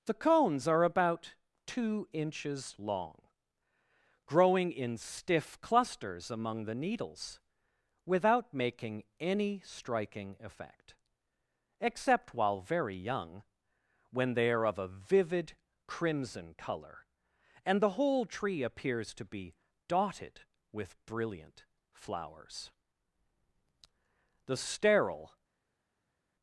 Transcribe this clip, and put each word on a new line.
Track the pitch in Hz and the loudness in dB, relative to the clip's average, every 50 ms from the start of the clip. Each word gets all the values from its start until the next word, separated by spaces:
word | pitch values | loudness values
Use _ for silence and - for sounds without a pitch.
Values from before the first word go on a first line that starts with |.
| _ | _
The | - 214 | -4 -4
cones | - - 311 330 320 285 196 147 135 123 | 2 6 6 8 8 6 4 2 2 2
are | 160 160 165 175 | 4 4 6 4
about | 170 165 185 175 170 170 - - - - _ _ _ _ _ _ | 4 4 4 4 4 2 -2 -6 -20 -20 _ _ _ _ _ _
two | - - 254 233 220 214 214 190 _ | -8 -4 -2 -2 0 -2 -2 -4 _
inches | - 160 151 156 151 - - 147 143 135 127 - - - | -4 -4 -4 -4 -4 -6 -6 -6 -6 -6 -8 -12 -12 -8
long, | 104 104 101 92 87 80 - - _ _ _ _ _ _ _ _ _ _ _ _ _ _ _ _ _ _ _ _ _ | -2 -2 -2 -2 -2 -6 -10 -20 _ _ _ _ _ _ _ _ _ _ _ _ _ _ _ _ _ _ _ _ _
growing | - 135 175 185 185 185 190 180 175 | 2 6 6 6 8 6 4 2 0
in | - - 127 120 117 | -2 -4 -4 -4 -4
stiff | 113 - - - - - - 175 156 - - - - | -6 -8 -12 -14 -10 0 2 2 2 2 -2 -18 -20
clusters | - - 226 240 247 - - - - 101 87 87 - - | -4 4 4 4 4 2 -6 -10 -8 -8 -8 -8 -8 -8
among | 117 110 113 113 110 113 107 | -6 -4 -4 -4 -4 -4 -6
the | 104 113 | -6 -6
needles, | 123 151 190 233 214 123 82 78 - - - - - _ _ _ _ _ _ _ _ _ _ _ _ _ | -4 -4 -6 -6 -6 -8 -10 -10 -12 -14 -14 -14 -18 _ _ _ _ _ _ _ _ _ _ _ _ _
without | 165 185 180 180 214 233 247 233 _ - | 0 0 4 6 4 4 4 2 _ -2
making | 135 127 123 - - 127 110 107 107 - _ _ _ | 0 0 0 -2 -4 -8 -6 -6 -8 -10 _ _ _
any | 151 175 196 208 208 202 202 190 - | -2 -2 0 0 0 -2 -4 -6 -10
striking | - - - - - 120 110 107 - - 107 98 98 98 _ | -16 -18 -14 -6 -2 -2 -2 -2 -4 -8 -12 -10 -10 -12 _
effect, | 113 104 - - 80 69 - _ _ - - _ _ _ _ _ _ _ _ _ _ _ _ _ _ _ _ _ | -16 -16 -14 -14 -16 -16 -16 _ _ -20 -20 _ _ _ _ _ _ _ _ _ _ _ _ _ _ _ _ _
except | 202 233 - - - 277 247 233 - - | -4 -2 -2 0 2 4 4 4 2 -6
while | - 120 107 101 101 95 | 0 2 2 2 2 0
very | 92 - 160 175 156 107 95 | -2 -2 -2 0 0 -2 -4
young, | 92 90 110 135 117 87 82 85 101 - _ _ _ _ _ _ _ _ _ _ _ _ _ | -6 -4 -4 -4 -4 -6 -8 -14 -18 -20 _ _ _ _ _ _ _ _ _ _ _ _ _
when | - 123 131 127 120 | -2 0 0 2 2
they | 120 117 120 | 2 2 4
are | 120 113 113 | 4 4 2
of | 107 98 101 | 2 0 0
a | 95 92 | -6 -8
vivid | 92 98 95 - 190 196 185 160 180 175 165 - - _ _ _ _ _ _ - | -8 -14 0 4 4 4 4 4 -2 -4 -4 -6 -12 _ _ _ _ _ _ -14
crimson | - - 175 165 156 143 131 - - 101 85 82 82 | -6 -2 0 0 0 0 -4 -6 -8 -12 -14 -14 -16
color, | - - - 104 80 76 76 78 - _ _ _ _ _ _ _ _ _ _ _ - _ | -12 -8 -6 -6 -6 -8 -16 -20 -20 _ _ _ _ _ _ _ _ _ _ _ -6 _
and | 180 190 202 | 0 2 4
the | 214 208 185 | 4 2 2
whole | 226 285 277 269 262 226 | 2 2 2 2 2 0
tree | - - - 214 202 190 151 | -2 -6 -4 -4 -4 -2 -2
appears | 127 113 _ - - 139 120 117 107 - - | -2 -4 _ -4 -4 -2 -2 -2 -4 -6 -10
to | - 117 | -12 -12
be | - - 98 92 87 _ _ _ _ _ _ _ - | -10 -10 -10 -10 -12 _ _ _ _ _ _ _ 0
dotted | 170 180 208 190 - - 90 69 _ - - _ _ _ _ _ | 2 2 2 0 -4 -10 -14 -16 _ -20 -20 _ _ _ _ _
with | - 107 98 - - _ _ | -8 -8 -8 -8 -12 _ _
brilliant | - 110 113 113 113 101 82 78 76 _ - - _ _ _ _ _ | -8 -4 -4 -2 -4 -4 -10 -14 -20 _ -20 -20 _ _ _ _ _
flowers. | _ - - - 95 87 80 76 78 78 - - - - - - _ _ _ _ _ _ _ _ _ _ _ _ _ _ _ _ _ _ _ _ _ _ - _ _ _ _ _ _ _ _ _ _ _ _ | _ -18 -10 -8 -6 -6 -6 -10 -12 -18 -20 -18 -16 -16 -16 -18 _ _ _ _ _ _ _ _ _ _ _ _ _ _ _ _ _ _ _ _ _ _ -20 _ _ _ _ _ _ _ _ _ _ _ _
The | - 131 | -4 -4
sterile | 127 - - - - - 214 214 190 127 95 80 76 78 - _ _ _ _ _ _ _ _ _ _ _ _ _ _ _ _ _ _ _ _ _ _ | -4 -4 -8 -4 2 4 6 6 6 4 2 -2 -6 -10 -16 _ _ _ _ _ _ _ _ _ _ _ _ _ _ _ _ _ _ _ _ _ _